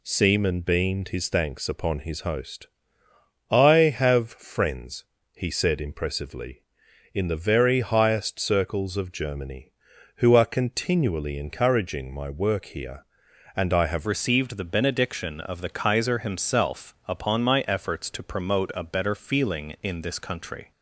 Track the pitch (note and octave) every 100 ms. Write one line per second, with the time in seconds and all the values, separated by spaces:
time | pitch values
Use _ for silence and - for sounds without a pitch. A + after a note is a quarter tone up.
0 | - - G2 G#2 G2+ F2+ F2 F2 F#2+ F#2+
1 | F#2+ F2+ - F2+ D#2 C2 - - E2 D2
2 | D#2 D#2 F2 D2 - - - _ _ _
3 | _ _ _ _ _ A#2 C#3+ D#3+ D#3+ A#2
4 | C3 B2 A#2 - - - F2 C2 A#1 -
5 | _ _ _ - E2+ - F2+ D2 D2 -
6 | D#2 - C#2+ B1+ B1 C2 _ _ _ _
7 | _ G2+ F2+ D#2+ F#2+ A2+ B2 C3 A#2 A2+
8 | A2 A2 - - - G2+ F#2 G2+ G2 F#2+
9 | F#2 - D2+ C#2+ C2+ C2 - _ _ -
10 | - _ A#2+ A#2 A2+ - B2 - - F3
11 | B2+ D#2+ D2 C#2+ D2+ - B2 B2 F2+ D2
12 | C2 C#2 C#2+ C#2+ G2+ G2+ - D2+ B1+ C2+
13 | _ _ _ _ - - F#2 F2 D#2+ E2
14 | F#2 G2+ - B2 B2+ G2+ F2 G2+ C#3 B2+
15 | B2+ - E2+ D2+ - F2 F2+ - G#2 G#2+
16 | A2+ A#2+ G#2+ F#2 - B2 D#2+ - - _
17 | - F#2 G#2+ A2+ A#2+ C3+ - G2 - E2
18 | - - - G2 F#2 G2 F#2+ - D#2+ F#2
19 | G2+ G#2 - C#3 B2 D#2+ D2+ D#2 G2+ F2
20 | E2 - - E2+ - - - _